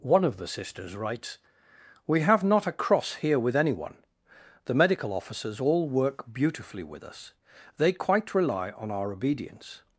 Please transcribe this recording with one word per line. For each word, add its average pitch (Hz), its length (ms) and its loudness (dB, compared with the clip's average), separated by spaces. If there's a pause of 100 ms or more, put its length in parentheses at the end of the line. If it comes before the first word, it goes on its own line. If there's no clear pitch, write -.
One 170 220 4
of 120 140 0
the 90 100 -8
Sisters 95 480 -10
writes: 107 420 -6 (680)
"We 160 140 4
have 185 220 4
not 202 220 4
a 180 60 -2
cross - 460 2
here 151 200 2
with 120 180 0
anyone. 139 420 0 (680)
The - 80 -2
medical 135 400 2
officers 107 480 -6
all 156 260 2
work 131 460 -2
beautifully 131 480 -4
with 76 220 -12
us. - 300 -18 (440)
They 170 160 4
quite 202 420 0
rely 104 380 0
on 107 180 -8
our 101 220 -2
obedience. 117 680 -6 (160)